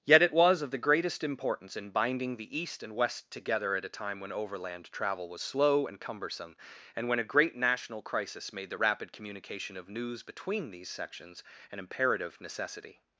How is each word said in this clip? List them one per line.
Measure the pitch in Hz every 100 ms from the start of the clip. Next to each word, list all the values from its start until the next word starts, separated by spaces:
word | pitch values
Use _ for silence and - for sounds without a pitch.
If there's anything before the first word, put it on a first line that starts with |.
Yet | - 156
it | 170
was | 160 175 180
of | 143
the | 127
greatest | 135 156 135 -
importance | 147 135 131 - 95 107
in | 101
binding | 104 117 131 127 117
the | 110 147
East | 170 -
and | 110
West | 110 120 - _
together | 123 110 110 101
at | 95
a | 92
time | - 104 98
when | 98
overland | 98 104 95 90 87
travel | 87 - 101 95 87
was | 87
slow | - 131 147 143 127
and | 98
cumbersome, | - 107 92 - 85 80 - - -
and | - 120
when | 120
a |
great | 110 143 160 123
national | 123 123 - 113
crisis | - 113 101 92 -
made | 101 95
the |
rapid | 95 107 104 98
communication | - 104 101 - 101 - 95
of | 90
news | 107 120 117
between | - - - 214 139
these | 90 90
sections | - 87 - 85 87 - - -
an | 101
imperative | 92 - 131 104 85 -
necessity. | 90 - 95 87 80 - _